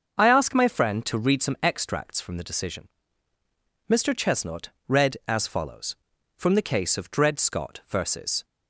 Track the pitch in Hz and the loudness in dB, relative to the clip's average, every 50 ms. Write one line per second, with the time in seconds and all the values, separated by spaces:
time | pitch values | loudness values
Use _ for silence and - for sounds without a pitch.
0 | _ _ _ - 208 233 254 277 262 - - 254 247 240 - - 127 107 101 110 | _ _ _ 4 6 8 8 6 4 2 2 2 2 2 2 2 0 2 0 -2
1 | 113 - - 110 110 135 139 131 - - 139 _ - - - - - - 98 80 | -2 -2 -2 0 2 2 2 2 0 -4 -4 _ 0 0 0 -2 -6 -4 -4 -6
2 | - - - - - - 87 85 85 - - - - 87 - - - _ _ _ | -6 -8 -10 -10 -8 -6 -8 -8 -6 -6 -6 -6 -6 -6 -8 -10 -16 _ _ _
3 | _ _ _ _ _ _ _ _ _ _ _ _ _ _ _ _ _ - 220 233 | _ _ _ _ _ _ _ _ _ _ _ _ _ _ _ _ _ 0 0 0
4 | - - 262 - - 196 135 - - 87 80 85 - - _ _ _ - 135 139 | 2 -2 -2 0 0 -2 -2 -2 -4 -8 -8 -10 -12 -16 _ _ _ 0 2 4
5 | 143 139 - - _ - 113 110 - - - 92 80 69 58 55 - - - _ | 4 2 0 -4 _ -4 -2 -2 -2 -2 -4 -4 -4 -4 -10 -12 -12 -12 -12 _
6 | _ _ _ _ _ _ _ _ - 180 190 214 - - 135 104 90 - - - | _ _ _ _ _ _ _ _ 0 2 2 2 2 0 -2 -2 0 -2 -4 -4
7 | 90 - - - 147 151 147 - - - - 92 71 - _ - _ _ - 98 | -6 -4 0 2 2 2 2 0 -4 -2 -2 -4 -6 -6 _ -20 _ _ -2 -2
8 | 85 - - - - - - - - _ _ _ _ | -2 -2 -6 -6 -6 -6 -6 -6 -8 _ _ _ _